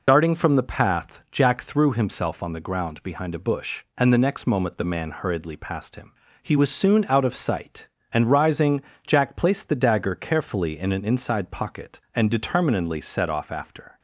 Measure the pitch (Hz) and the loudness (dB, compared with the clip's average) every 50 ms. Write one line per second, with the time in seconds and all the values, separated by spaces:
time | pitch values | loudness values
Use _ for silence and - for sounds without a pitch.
0 | _ - 135 147 160 165 165 165 - 156 143 135 123 - - - 123 101 87 82 | _ 6 6 6 6 2 0 2 2 4 4 2 2 -2 -2 0 0 0 0 -2
1 | - - - - _ _ - - 135 123 123 - - - - 143 151 143 113 110 | -4 -8 -20 -20 _ _ 0 2 2 2 2 0 -6 -4 0 2 2 2 2 0
2 | 110 95 - - 92 85 - - - 85 82 80 80 95 92 92 87 82 78 - | -2 -2 -2 -4 -4 -4 -4 -6 -8 -6 -6 -8 -6 -4 -4 -4 -4 -4 -8 -10
3 | _ 95 85 - 92 90 82 82 95 117 104 82 - - - - _ _ _ - | _ -12 -8 -6 -6 -6 -6 -4 -2 -2 -2 -2 -4 -10 -10 -10 _ _ _ 2
4 | 127 123 123 120 127 139 135 - - 131 107 95 92 87 - - 90 87 87 82 | 4 4 6 6 4 2 0 -2 -2 0 0 0 0 -4 -4 -4 -4 -2 -2 -4
5 | 80 78 - - - 92 87 82 78 80 78 - - - 85 78 - - - - | -4 -6 -8 -6 -4 -4 -4 -4 -6 -10 -12 -12 -10 -10 -10 -10 -10 -14 -18 -20
6 | - - _ _ _ _ _ _ _ - 151 139 143 139 - - - 190 208 220 | -20 -20 _ _ _ _ _ _ _ 0 2 4 4 2 2 0 2 4 4 4
7 | 202 - 131 139 135 123 - - - - 104 78 - - _ - - _ _ _ | 4 4 2 2 2 0 -4 -2 -4 -4 -4 -4 -6 -14 _ -20 -20 _ _ _
8 | _ _ - 117 117 113 135 143 156 160 151 135 151 147 143 139 - - - _ | _ _ 0 2 4 4 4 4 4 2 2 2 2 2 2 -2 -4 -12 -20 _
9 | _ - - 147 139 - - - - 180 202 - - - 147 123 127 120 110 107 | _ 2 2 2 2 0 -2 0 0 0 0 0 -2 -4 0 2 4 4 2 2
10 | 92 98 92 _ - - 160 160 - - - 101 87 80 78 78 90 95 95 95 | 0 -2 -4 _ -4 -2 -2 -2 -2 -2 -2 -2 -2 -2 -4 -4 -2 -2 -2 -2
11 | 101 107 123 123 - - 117 107 92 _ - - 107 101 _ - - - - - | 0 -2 -2 -2 0 -2 -2 -2 -4 _ -6 -6 -6 -6 _ -12 -14 -14 -18 -20
12 | _ _ _ 120 110 104 113 113 - - - 180 180 151 113 95 85 82 80 78 | _ _ _ 0 2 2 2 -2 -2 0 0 2 2 2 2 0 0 -2 -4 -6
13 | - - - - 92 80 78 76 - - 82 76 73 - _ - - - - _ | -6 -6 -2 -2 -2 -2 -2 -6 -6 -6 -10 -10 -10 -12 _ -20 -20 -20 -20 _